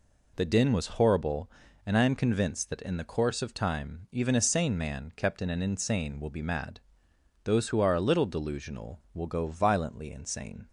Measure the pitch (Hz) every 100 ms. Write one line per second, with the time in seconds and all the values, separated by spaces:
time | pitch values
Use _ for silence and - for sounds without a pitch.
0 | _ _ _ - 85 107 135 98 - -
1 | 113 95 76 73 - - - _ - 107
2 | 127 135 127 98 90 - - - - 87
3 | 78 - 120 120 120 - 98 78 71 78
4 | 92 123 123 123 - 165 165 90 78 69
5 | 78 - 98 - 90 85 95 98 - 104
6 | 76 69 76 76 78 82 - 87 _ _
7 | _ _ _ _ - 113 - 113 98 87
8 | 104 175 117 82 76 71 - 65 55 -
9 | _ 85 82 85 82 80 104 101 80 -
10 | 76 - - - 57 50 -